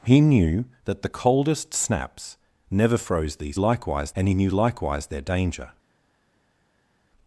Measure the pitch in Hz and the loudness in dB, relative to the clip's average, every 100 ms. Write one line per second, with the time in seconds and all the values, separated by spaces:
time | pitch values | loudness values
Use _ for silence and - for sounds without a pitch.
0 | - 139 151 127 82 90 127 _ - 98 | 6 6 8 6 4 2 -4 _ -8 -6
1 | - - 127 135 143 151 - - - 95 | -6 -2 0 2 0 -4 -6 -6 -4 -4
2 | 64 - - - _ _ _ 95 113 117 | -6 -14 -20 -20 _ _ _ 0 2 0
3 | - 87 78 - 76 82 104 120 - 71 | -2 -2 -2 -6 -8 -2 0 0 -4 -6
4 | 76 - 95 95 95 95 120 123 73 71 | -4 -2 0 0 0 0 -2 -2 -6 -6
5 | - 73 69 90 92 - 62 _ _ _ | -8 -10 -4 -2 -2 -4 -16 _ _ _
6 | _ _ _ _ _ _ _ _ _ _ | _ _ _ _ _ _ _ _ _ _
7 | _ _ | _ _